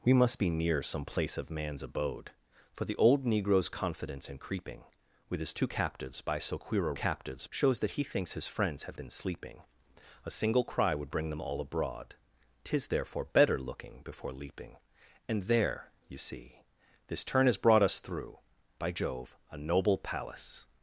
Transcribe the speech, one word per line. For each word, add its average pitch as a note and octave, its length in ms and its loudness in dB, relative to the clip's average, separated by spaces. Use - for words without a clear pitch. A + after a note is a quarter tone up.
'We B2+ 100 6
must B2 260 6
be F#2+ 100 4
near E2 320 2
some D2 240 -4
place - 320 -2
of D2 140 -6
man's D2+ 320 -4
abode; C2 480 -4
For - 120 -6
the G#2 100 -4
old C3 300 6
negro's G2+ 440 4
confidence D#2+ 600 -6
in C#2 100 -10
creeping, B1+ 460 -8
With E2+ 100 -2
his D#2 140 -2
two - 140 0
captives, C#2+ 540 -4
by D2+ 180 -2
so - 180 -4
queer F2+ 320 -2
a D2 40 -2
captives, C#2+ 580 -4
Shows C3 300 2
that G#2 120 0
he C#3+ 120 -2
thinks - 280 -4
his - 140 -4
friends E2 380 -2
have D#2 140 -10
been C2+ 160 -10
sleeping; C#2+ 500 -6
A - 80 -6
single A2+ 320 2
cry F#2 320 2
would D2 160 -6
bring D#2+ 180 0
them D#2 100 -2
all C#2+ 220 -2
abroad: C#2 540 -4
'Tis - 240 -2
therefore C#2 380 -2
better G#2+ 340 6
looking A#1+ 420 -8
before C2+ 320 -8
leaping, C2+ 440 -12
And G#2+ 160 0
there, G2 480 0
you C2+ 100 -10
see, - 440 -8
this - 180 -4
turn C3 220 4
has B2 120 4
brought A2 260 8
us - 160 2
through, C#2 400 -8
By E2+ 120 0
Jove, C2 460 -4
a D#2 60 -10
noble F2+ 420 4
palace! - 680 -8